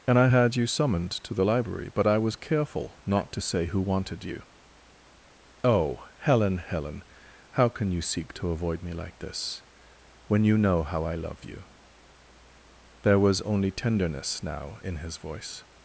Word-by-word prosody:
"And 125 Hz, -1 st, +6 dB
I 125 Hz, +1 st, +8 dB
had 125 Hz, -1 st, +6 dB
you 120 Hz, -1 st, +2 dB
summoned 115 Hz, -, +1 dB
to -, -, -5 dB
the 95 Hz, -, +3 dB
library 115 Hz, +3 st, 0 dB
but -, -, +3 dB
I 105 Hz, 0 st, +6 dB
was 110 Hz, 0 st, 0 dB
careful 150 Hz, -2 st, -3 dB
not 100 Hz, 0 st, 0 dB
to -, -, -4 dB
say 85 Hz, -, 0 dB
who 95 Hz, +2 st, -1 dB
wanted 95 Hz, 0 st, -2 dB
you. -, -, -8 dB, 1.2 s
Oh, -, -, +2 dB
Helen, 100 Hz, -5 st, +3 dB
Helen, 75 Hz, -4 st, -6 dB, 0.5 s
how 125 Hz, -2 st, +5 dB
can 105 Hz, -4 st, -3 dB
you 85 Hz, -2 st, -2 dB
seek -, -, -3 dB
to 90 Hz, -, -4 dB
avoid 85 Hz, 0 st, -3 dB
me 85 Hz, -1 st, -8 dB
like 85 Hz, +1 st, -10 dB
this, -, -, -5 dB, 0.7 s
when 105 Hz, +1 st, +4 dB
you 110 Hz, 0 st, +6 dB
know 95 Hz, -6 st, +4 dB
how 80 Hz, +1 st, -3 dB
I 80 Hz, 0 st, -3 dB
love 80 Hz, -1 st, -8 dB
you!" -, -, -14 dB, 1.4 s
There 100 Hz, -1 st, +6 dB
was 100 Hz, -2 st, +5 dB
only 100 Hz, -2 st, 0 dB
tenderness 95 Hz, -, -1 dB
now -, -, -9 dB
in 90 Hz, -4 st, -6 dB
his 80 Hz, +1 st, -8 dB
voice -, -, -10 dB
100 Hz, 170 wpm, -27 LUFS, 85-110 Hz, 1.4 s, I